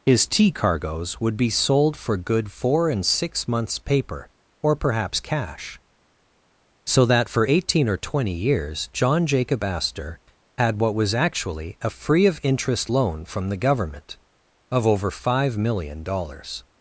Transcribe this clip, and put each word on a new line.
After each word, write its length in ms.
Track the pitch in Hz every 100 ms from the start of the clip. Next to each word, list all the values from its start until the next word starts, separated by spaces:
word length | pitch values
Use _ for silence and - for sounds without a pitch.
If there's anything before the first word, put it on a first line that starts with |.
| -
His 180 | 120
tea 260 | - - 214
cargoes 680 | - 101 80 76 82 87 -
would 160 | 113 107
be 140 | 120
sold 440 | - - 139 151
for 220 | 151 - 101
good 340 | 87 113 104
four 380 | - 123 156 165
and 160 | 113
six 420 | 90 - 170 - -
months' 300 | 117 113 -
paper, 520 | - 143 - 69 - _ _ _
or 120 | 151
perhaps 440 | 147 143 113 98 -
cash; 600 | - 151 92 - - - _ _ _ _ _ _ _ _ _ _ -
so 180 | -
that 240 | 120 120 120
for 160 | 120
eighteen 460 | 110 160 - 165 120
or 80 | 92
twenty 360 | - 147 110
years, 540 | 85 110 120 73 73 -
John 340 | - 127 160 165
Jacob 340 | 135 123 123
Astor 600 | 101 87 - - 76 82 _ _ _ -
had 220 | 117 104
what 160 | 113
was 180 | 107 104
actually 600 | 117 170 - 95 78 82 -
a 80 | 113
free 360 | - - 160
of 140 | 196 156
interest 440 | 139 135 - 120 -
loan 380 | 127 113 78
from 240 | 78 101 95
the 80 | 98
government, 600 | 123 135 82 71 - - _ _ _ _ _
of 140 | 127
over 240 | 110 101 95
five 480 | - 135 127 139 107
million 460 | 113 104 76 78
dollars. 600 | 82 95 78 85 - - _ _